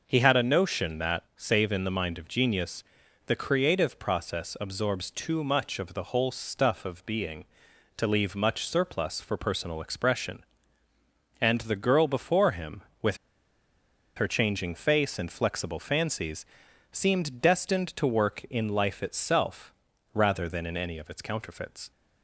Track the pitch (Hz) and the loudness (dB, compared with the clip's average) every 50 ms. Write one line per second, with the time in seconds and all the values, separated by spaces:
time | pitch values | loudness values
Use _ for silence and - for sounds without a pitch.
0 | _ _ - 123 123 135 127 127 120 123 139 170 190 180 - - 95 80 80 78 | _ _ 4 6 8 8 6 6 4 6 4 4 4 2 0 -2 -2 -4 -2 -2
1 | 82 82 85 85 _ _ _ - - - 117 107 107 101 104 95 95 95 92 95 | 0 0 0 -2 _ _ _ -16 0 2 4 4 4 2 2 0 0 0 0 0
2 | 90 90 82 80 78 - - 117 127 123 107 92 87 - - - - _ _ _ | -2 -2 -4 -6 -10 -6 -2 0 0 2 2 0 -2 -4 -6 -16 -16 _ _ _
3 | _ _ _ _ _ - 120 - - - 139 131 131 147 180 190 175 135 - _ | _ _ _ _ _ -2 -2 -2 0 0 0 2 2 2 2 2 0 0 -2 _
4 | - - 92 87 - - - 85 82 - - - 104 98 95 98 107 104 98 95 | -2 0 0 0 -2 -4 -6 -6 -6 -8 -8 -8 -8 -6 -4 -2 0 0 0 -2
5 | - - _ - - - 165 160 151 135 139 139 127 - - - 95 90 92 98 | -6 -8 _ -8 -4 -2 -2 -2 0 0 0 0 0 -2 -8 -8 -8 -6 -6 -8
6 | 87 - - 123 131 127 - - - - - - 139 123 104 - - 95 90 - | -8 -2 0 0 0 0 -4 -8 -10 -12 0 2 2 2 2 0 -6 -8 -8 -8
7 | _ - 110 110 98 80 78 78 - _ _ _ - _ _ _ _ _ _ - | _ -6 -4 -4 -4 -6 -8 -12 -16 _ _ _ -20 _ _ _ _ _ _ -2
8 | 117 107 107 104 104 92 - 101 104 113 - - - - - 170 180 - - - | 0 2 2 2 2 0 0 0 0 0 0 0 -8 -2 0 0 0 0 -2 -4
9 | 80 78 - - - - 110 - - 107 95 - - 85 82 78 76 - - - | -4 -4 -6 -10 -4 -4 -4 -2 0 -2 -2 -2 -4 -6 -6 -8 -8 -8 -6 0
10 | - 127 123 - - - 98 - - _ _ _ _ _ _ _ _ _ _ _ | 0 0 2 0 -4 -8 -10 -12 -18 _ _ _ _ _ _ _ _ _ _ _
11 | _ _ _ _ _ _ _ _ 123 113 117 117 110 113 107 98 98 120 131 156 | _ _ _ _ _ _ _ _ 2 2 2 2 0 -2 -4 0 4 4 4 6
12 | 160 143 135 123 - - 170 185 208 165 98 90 82 76 - 101 - _ _ _ | 4 2 0 -4 0 0 2 4 4 4 2 -2 -8 -8 -10 -12 -16 _ _ _
13 | - 107 98 - _ _ _ _ _ _ _ _ _ _ _ _ _ _ _ _ | -2 -2 -2 -2 _ _ _ _ _ _ _ _ _ _ _ _ _ _ _ _
14 | _ _ _ - 113 - - - 113 107 101 - 95 87 85 - - 151 151 151 | _ _ _ -4 -2 -2 2 0 2 2 0 -2 -4 -6 -6 -2 0 2 2 2
15 | 143 - - - 87 85 - - 120 101 - - - 85 82 76 - - 143 156 | 2 -2 -4 -6 -6 -6 -2 0 0 0 0 -2 -6 -6 -6 -8 -4 -2 0 0
16 | 170 156 - - 85 80 78 - - _ - - - - _ _ _ _ - - | 0 -2 -2 -4 -4 -6 -6 -8 -12 _ -20 -20 -20 -20 _ _ _ _ -10 0
17 | - 196 190 185 170 151 127 120 - 165 185 - - - 190 185 185 - - - | 0 2 2 2 0 -4 -4 2 4 4 4 4 0 -2 -2 -2 -2 -4 -4 -2
18 | 151 131 113 110 107 104 - - - - - 117 110 107 101 104 101 101 - - | 0 2 4 4 2 2 0 -4 -14 -6 -2 -2 0 0 2 2 2 0 0 -4
19 | 101 - - - - - 160 156 98 85 - - - - _ _ _ _ _ _ | -6 -6 -4 -6 -2 2 2 2 2 0 -4 -10 -20 -20 _ _ _ _ _ _
20 | _ _ _ 107 107 101 95 95 87 82 90 85 82 82 85 87 90 87 82 80 | _ _ _ 4 4 4 4 0 -2 -4 -4 -4 -4 -4 -4 -4 -4 -4 -6 -8
21 | 76 - - - - - 104 110 - - - - - - _ - - - _ _ | -10 -12 -14 -12 -6 -6 -6 -6 -6 -10 -10 -10 -10 -10 _ -16 -18 -18 _ _
22 | _ _ _ _ | _ _ _ _